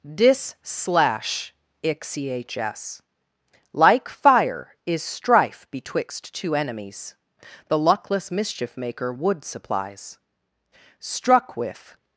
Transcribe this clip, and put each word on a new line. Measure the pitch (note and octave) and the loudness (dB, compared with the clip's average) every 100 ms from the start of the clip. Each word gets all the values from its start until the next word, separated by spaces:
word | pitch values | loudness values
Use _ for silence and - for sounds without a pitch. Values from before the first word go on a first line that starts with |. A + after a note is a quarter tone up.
Dis | C#3+ D#3 A#3+ C4 - - | -14 4 4 4 -4 -14
slash | - - - F3 C#3+ A2 - - - _ _ _ | -12 -8 0 2 2 0 -6 -8 -10 _ _ _
ichs. | D#3+ D3+ - D3 C#3 B2+ A#2+ A#2+ A2 - - - _ _ _ _ _ _ _ | -4 -4 -8 -8 -6 -6 -6 -6 -6 -8 -16 -16 _ _ _ _ _ _ _
Like | C#3 D#3+ B3 - | 6 6 6 0
fire | - C#4+ B3 C#3+ D#2+ B1+ _ - | 2 6 6 2 -4 -12 _ -4
is | E3 | -4
strife | - - - A#3 B2 - _ | -4 -8 4 4 4 -4 _
betwixt | C3+ - E3 - - - | -12 -4 -4 -4 -12 -14
two | - F3 | -8 -2
enemies: | D3 C#3+ A2+ G2+ - - _ _ _ - - _ | -2 -2 -6 -10 -14 -18 _ _ _ -20 -20 _
The | D#3 | 2
luckless | D#3 G3+ - G3 - | 4 2 0 -4 -2
mischief | F3+ G#3+ - A#2+ | -6 -6 -6 -8
maker | - B2 - B2 | -6 -10 -6 -6
wood | B2 F3+ F3 | -2 -2 -2
supplies. | - A2 - G2 G2 G2+ - - _ _ _ _ _ _ _ _ | -6 -14 -4 -4 -4 -12 -20 -20 _ _ _ _ _ _ _ _
Struck | - - - B3+ - - | -12 -6 4 2 2 -8
with | A2+ - - _ _ | -8 -10 -20 _ _